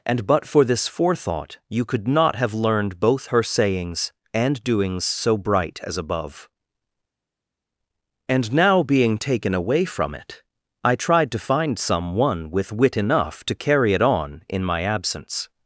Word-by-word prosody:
And 120 -3 -1
but 150 - +3
for 145 -2 +5
this 125 -1 +1
forethought, 160 - -2
you 120 +3 -2
could 115 -2 -4
not 160 +4 +3
have 120 -3 -1
learned 105 -4 -1
both 135 - +2
her 120 -2 +3
sayings 90 -5 -1 0.2
and 120 +2 0
doings 95 -7 -1
so 110 -2 +1
bright 95 -5 -1
as - - -6
above. 80 -4 -7 1.8
And 130 -3 0
now 180 +4 +5
being 125 -8 +2
taken 110 -5 -2
away 95 - +1
from 75 - -4
it, 70 - -15 0.4
I 125 0 +4
tried 165 +5 +2
to 115 - -4
find 135 - -1
some 85 +1 -2
one 85 -9 0
with 95 +4 -3
wit 120 +2 +2
enough 105 - 0
to - - -1
carry 135 -9 +2
it 95 - +1
on 75 0 +1
in 95 -1 -4
my 85 -2 -1
absence. 100 -2 -3
110 Hz, 160 wpm, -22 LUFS, 90-130 Hz, 1.8 s, for